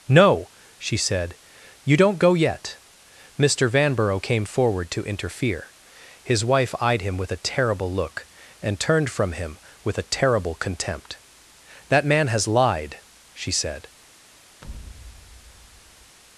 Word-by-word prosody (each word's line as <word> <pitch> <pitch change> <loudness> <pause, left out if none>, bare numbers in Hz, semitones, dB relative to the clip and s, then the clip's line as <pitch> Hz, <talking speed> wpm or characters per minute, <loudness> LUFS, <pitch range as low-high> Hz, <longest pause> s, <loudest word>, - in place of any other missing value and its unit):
"No!" - - +7 0.3
she - - -3
said. 85 -2 -1 0.5
"You 145 - +5
don't 195 +4 +5
go 175 +1 +6
yet!" 160 -5 -1 0.6
Mister 135 -2 +3
Vanborough 125 -8 +2
came 110 +2 -1
forward 100 -7 -1
to - - -4
interfere. 100 -3 -5 0.5
His 115 -3 +1
wife 130 -2 +2
eyed 120 -2 +1
him 95 -1 -5
with 95 -1 -5
a 90 - -10
terrible 105 -8 -1
look, 95 - -5 0.4
and 100 -3 -4
turned 160 -3 +2
from 105 -6 -2
him 80 -1 -9 0.2
with - - -4
a - - -6
terrible 110 -11 +1
contempt. 90 +1 -7 0.7
"That 145 +2 +4
man 150 +1 +4
has 110 -4 0
lied!" 110 - +1 0.3
she - - -7
said. - - -2
115 Hz, 130 wpm, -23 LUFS, 95-135 Hz, 0.7 s, No